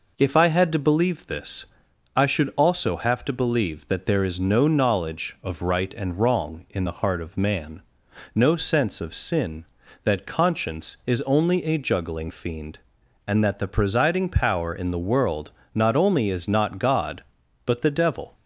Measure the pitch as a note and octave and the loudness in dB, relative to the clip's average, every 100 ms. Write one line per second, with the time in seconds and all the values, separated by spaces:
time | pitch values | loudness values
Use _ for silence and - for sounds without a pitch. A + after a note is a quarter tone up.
0 | _ _ C3+ D#3 E3+ E3 F3+ D#3 C#3+ D#3 | _ _ 4 6 4 4 2 2 2 2
1 | F3+ F3 - D2 - - - _ _ _ | 0 -2 -8 -8 -4 -6 -8 _ _ _
2 | _ - C#3 - C#3 - D#3+ F3 G#2+ F2 | _ 0 2 2 0 2 2 2 -2 -2
3 | A#2 B2 - B2+ B2 A#2+ F#2 D2+ - F#2+ | -2 -2 -4 -2 0 2 0 -4 -4 -4
4 | - G2+ F#2+ F2+ F#2+ G#2+ D3 D3+ B2+ G2+ | 0 2 0 0 2 4 4 4 2 2
5 | E2 D#2+ - - F2+ F2 F2 F2+ F#2+ - | -2 -6 -10 -8 -10 -4 -2 0 -2 -4
6 | F#2+ F2 A#2+ A#2 D#2 E2 - G2+ F2 - | -6 0 2 2 -2 -10 -8 -4 -4 -2
7 | G2+ F2 E2 - G2+ G2 D#2 D#2+ _ _ | -2 -2 -4 -2 0 -2 -6 -16 _ _
8 | _ - - G#2+ B2+ E3 - D#3 A2 - | _ -20 -6 2 2 2 0 2 0 -2
9 | E2 - - E3 F#2 D#2+ - _ - - | -6 -6 -2 -2 -2 -6 -14 _ -20 -4
10 | - G2 - - F3+ E3 - D#2+ - - | -2 0 -2 0 0 0 -6 -6 -8 -6
11 | - B2 C3+ C#3+ E3+ F3+ D#3 D#3+ B2+ G2 | -2 -2 2 2 2 0 0 -4 0 -2
12 | E2 D#2+ D#2+ - F2+ D#2+ D#2 - _ _ | -2 -6 -6 -8 -8 -8 -10 -14 _ _
13 | _ _ - G#2 G#2+ G2 G2 - G2+ A2 | _ _ -2 2 2 0 -2 0 2 2
14 | D3 F3+ F#3 - A#2+ F#2 E2+ E2+ F2+ F2 | 0 0 0 0 0 0 -2 -4 -4 -2
15 | F2+ C3 A2+ D2+ D2+ _ _ A2 A2 B2+ | 0 0 0 -2 -8 _ _ 0 2 4
16 | G3 E3+ G#2 F#2 G2 G#2+ G#2+ G2 B2 B2+ | 2 2 0 0 0 0 0 -2 0 0
17 | D#2 D2 - _ _ _ - A#2+ D#3 C#3+ | -2 -8 -16 _ _ _ -4 0 0 2
18 | E3 D3 - _ | -2 -2 -12 _